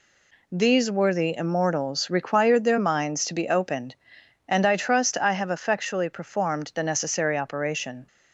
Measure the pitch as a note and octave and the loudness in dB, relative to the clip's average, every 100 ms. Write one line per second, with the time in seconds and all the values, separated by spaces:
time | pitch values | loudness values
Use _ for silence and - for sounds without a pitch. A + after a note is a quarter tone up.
0 | _ _ _ _ _ F3+ A3+ B3+ A3+ G3 | _ _ _ _ _ 0 4 4 2 2
1 | G3 F3+ E3 - E3+ F3 F#3 D#3 C3+ C#3 | 2 2 0 0 -2 2 2 0 -2 -4
2 | - F3+ - G#3+ A3 A#3+ A3+ A#3 F#3+ D#3 | -2 -2 2 2 4 4 4 2 2 0
3 | D3+ D3+ - E3+ - F3 F#3 C#3 B2+ - | 0 -4 -4 -4 0 0 0 -6 -6 -16
4 | _ - _ _ - F#3+ G3+ G3+ - B3 | _ -20 _ _ -2 2 2 2 2 2
5 | B3+ - G3+ F#3+ F#3+ F3 - G#3 - G3 | 2 0 0 0 -4 -4 -2 -2 -2 -2
6 | E3+ - E3+ G#3 F3+ D3+ D3+ - D#3+ D#3 | -4 -6 -8 -2 -2 -2 -4 -4 -2 -2
7 | E3 - D#3 D3 C#3 C#3+ D3 D3+ C3 B2 | -4 -2 0 0 -4 -4 -4 -4 -8 -12
8 | B2+ _ _ | -18 _ _